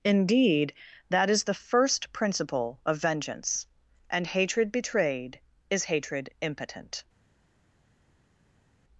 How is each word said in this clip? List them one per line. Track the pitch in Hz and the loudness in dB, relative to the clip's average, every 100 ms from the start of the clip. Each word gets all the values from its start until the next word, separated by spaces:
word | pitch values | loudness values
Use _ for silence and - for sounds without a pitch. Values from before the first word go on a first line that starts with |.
Indeed, | 208 202 185 247 247 147 147 - - - _ | 4 4 4 4 6 4 2 -4 -20 -20 _
that | 180 190 | 0 2
is | 208 | 2
the | - | 0
first | 196 - 240 269 - - | -6 0 2 4 0 -6
principle | - 214 180 156 135 117 131 - | -4 -2 -2 -2 -2 -2 -4 -4
of | 156 | 0
vengeance; | 170 156 135 120 - - - _ _ _ _ | 0 -2 -6 -8 -6 -6 -8 _ _ _ _
and | 180 | -4
hatred | 175 190 190 233 214 | -2 -2 0 0 0
betrayed | 247 - 220 156 131 127 - _ _ _ | -2 0 2 2 0 -8 -16 _ _ _
is | 196 | -4
hatred | - 160 - 143 135 _ | 0 -2 -2 -8 -8 _
impotent. | 160 139 131 - - - _ _ _ _ _ _ _ _ _ _ _ _ _ _ _ _ _ _ _ | -6 -6 -10 -12 -12 -14 _ _ _ _ _ _ _ _ _ _ _ _ _ _ _ _ _ _ _